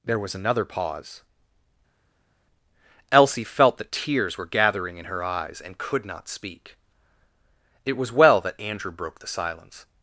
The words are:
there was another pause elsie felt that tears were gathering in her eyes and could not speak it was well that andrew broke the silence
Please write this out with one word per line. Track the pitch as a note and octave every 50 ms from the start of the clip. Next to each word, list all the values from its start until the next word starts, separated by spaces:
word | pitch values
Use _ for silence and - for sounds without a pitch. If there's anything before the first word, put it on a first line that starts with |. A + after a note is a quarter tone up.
| _
there | - A#2 A2
was | G2+ F#2 -
another | F#2+ G2 A2 B2 A#2 G2
pause | - - F#2+ F2+ D#2+ D2+ D2+ C#2 - - - _ _ _ _ _ _ _ _ _ _ _ _ _ _ _ _ _ _ _ _ _ _ _ _ _ _ _ _ _ _ _ _ _ - - - _ _
elsie | - C#3 C#3 C3 - B2 A2
felt | - - - C#3 B2+ - -
that | - -
tears | - - - D3+ C#3+ C3 G#2 F2 - -
were | F2+
gathering | E2 - A2 G#2+ G#2+ G2+ G2 F2+ F2+ F2 E2+
in | E2
her | - F#2+ F2+
eyes | F2 F2+ F2+ F2 D#2+ - - - -
and | F2+ F#2+ -
could | - - - C3+ G#2
not | G2 F2 - - -
speak | - - - F#2+ E2+ - _ - - _ _ _ _ _ _ _ _ _ _ _ _ _ _ _ _ _ _ _ _ _ _
it | C3+ C3+
was | A#2+ C3 A2
well | A#2 C3 D#3+ D3+ A#2+ F#2+
that | - F#2 - -
andrew | G#2+ G#2 G#2+ G2 - F#2
broke | E2 E2 E2+ D#2+ - -
the | -
silence | - - G2 F2 E2+ E2 E2 F#2 F#2+ - - - _ _ _